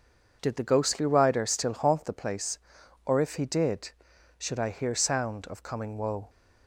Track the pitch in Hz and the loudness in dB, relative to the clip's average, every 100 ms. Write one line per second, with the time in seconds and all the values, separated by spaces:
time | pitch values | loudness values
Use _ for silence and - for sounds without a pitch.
0 | _ _ _ _ 143 120 117 135 143 - | _ _ _ _ -4 -2 4 4 4 0
1 | 151 143 135 127 110 - 120 110 147 156 | 4 6 6 4 0 -2 -2 2 2 2
2 | - - 110 101 - - _ - - _ | -2 -6 -6 -4 -6 -8 _ -20 -20 _
3 | - 135 147 - 135 160 156 98 - _ | 0 0 0 -4 -4 0 0 -2 -10 _
4 | _ _ - _ - 120 110 101 127 120 | _ _ -20 _ -6 -4 -4 -2 -4 0
5 | - 135 120 107 - - - 113 107 107 | 0 0 -2 -6 -12 -14 -8 -6 -6 -4
6 | 107 104 101 _ _ _ | -4 -4 -8 _ _ _